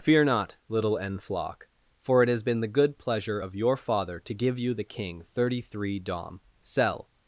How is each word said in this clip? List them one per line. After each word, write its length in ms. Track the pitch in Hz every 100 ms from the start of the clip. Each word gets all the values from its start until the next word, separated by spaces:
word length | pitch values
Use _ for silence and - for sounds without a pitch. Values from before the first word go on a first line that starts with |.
Fear 240 | - 156
not, 300 | 143 113 95 - _
little 300 | 110 107 98
n 220 | 98 98
flock, 480 | - 92 80 - - _ _ _
for 240 | - 127
it 60 | 123
has 120 | 120
been 180 | 113 117
the 80 | 113
good 300 | 123 143 143
pleasure 420 | - 110 110 104
of 200 | 95 98
your 200 | 117 135
Father 440 | - 104 90 85
to 140 | -
give 220 | 104 123 127
you 160 | 123
the 120 | 110
king 400 | 101 - 95 85 -
thirty 340 | - 123 123 -
three 300 | 104 101 101
dom. 400 | 95 87 85 92 _ _
Sell 460 | - - 113 - - _